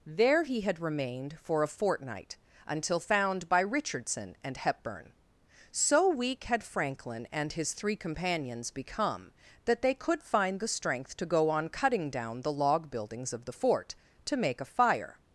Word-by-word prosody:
There 245 - +5
he 260 -7 -2
had 195 -5 -1
remained 145 -2 -4
for 155 -1 0
a 150 - +3
fortnight 150 - -3 0.3
until 155 +3 0
found 190 -1 +2
by 180 +1 +6
Richardson 245 +11 -2
and - - -7
Hepburn. - - -4 0.6
So 315 +6 +6
weak 260 -6 -1
had 235 -3 +1
Franklin 120 -4 -4
and 150 -1 -2
his 160 -2 -1
three 210 +1 -2
companions 155 - -3
become 170 +10 -3 0.3
that 235 +1 +2
they 260 0 +5
could 320 +4 -1
find 195 - +1
the 225 - -3
strength 130 - -2
to 185 - -3
go 160 -2 +4
on 155 +1 0
cutting 235 - +1
down 120 -2 -5
the 150 +4 -1
log 145 +2 +2
buildings 115 +2 -6
of 120 0 -8
the 125 - -9
fort 255 - +1 0.3
to 290 - 0
make 230 - 0
a - - -6
fire. 245 -1 +2
165 Hz, 170 wpm, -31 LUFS, 140-225 Hz, 0.6 s, by